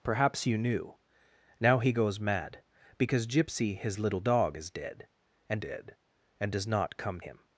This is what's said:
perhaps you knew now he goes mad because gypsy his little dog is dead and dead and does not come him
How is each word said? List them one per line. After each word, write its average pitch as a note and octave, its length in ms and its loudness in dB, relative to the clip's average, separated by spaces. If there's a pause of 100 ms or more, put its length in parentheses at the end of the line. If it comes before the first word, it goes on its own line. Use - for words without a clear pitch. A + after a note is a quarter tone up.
perhaps B2+ 420 2
you A2+ 120 4
knew A2+ 380 -2 (640)
now B2 200 6
he B2 120 2
goes G#2+ 280 2
mad G2+ 420 -4 (360)
because A#2+ 300 0
gypsy A#2 500 0
his G#2 220 -4
little G2+ 200 0
dog G2+ 380 2
is D#2 160 -12
dead - 360 -10 (420)
and G#2+ 120 -2
dead - 380 -10 (440)
and G#2 120 -2
does G2 140 -2
not G#2+ 300 0
come F#2 240 -6
him - 220 -14 (160)